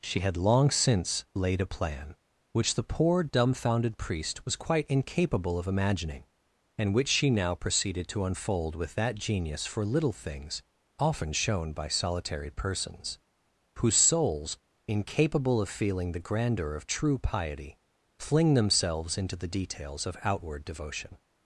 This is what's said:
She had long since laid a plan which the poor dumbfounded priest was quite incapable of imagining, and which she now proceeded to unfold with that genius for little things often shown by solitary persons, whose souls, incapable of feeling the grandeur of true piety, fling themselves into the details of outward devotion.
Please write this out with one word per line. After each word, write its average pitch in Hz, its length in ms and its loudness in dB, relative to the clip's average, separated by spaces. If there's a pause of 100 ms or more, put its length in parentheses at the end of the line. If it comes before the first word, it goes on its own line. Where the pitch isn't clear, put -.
She - 180 -2
had 90 160 0
long 120 340 6
since - 540 2 (100)
laid 92 260 0
a 95 40 2
plan 76 500 -6 (380)
which 113 220 0
the 123 80 0
poor 170 400 2
dumbfounded 120 760 2
priest - 460 -6
was - 140 -4
quite 160 300 -2
incapable 127 720 0
of 87 100 -2
imagining, 95 580 0 (520)
and 101 160 0
which 127 140 2
she - 220 2
now 92 260 2
proceeded 90 540 -2
to 98 160 -2
unfold 90 500 -2
with 80 200 -6
that 110 200 -2
genius 90 500 -4
for 107 200 -4
little 139 260 0
things 73 520 -10 (360)
often 143 320 -2
shown 85 400 0
by 76 160 -6
solitary 85 640 -2
persons, - 680 -6 (580)
whose 117 180 2
souls, 85 640 2 (300)
incapable 127 760 2
of 98 80 -2
feeling 92 420 -2
the 85 80 -4
grandeur 101 560 0
of 73 100 -8
true 147 320 0
piety, 73 600 -4 (420)
fling 160 340 4
themselves 87 640 2
into 95 200 -2
the 90 100 -6
details 85 580 -4
of 92 180 -6
outward 82 420 -2
devotion. - 520 -10 (280)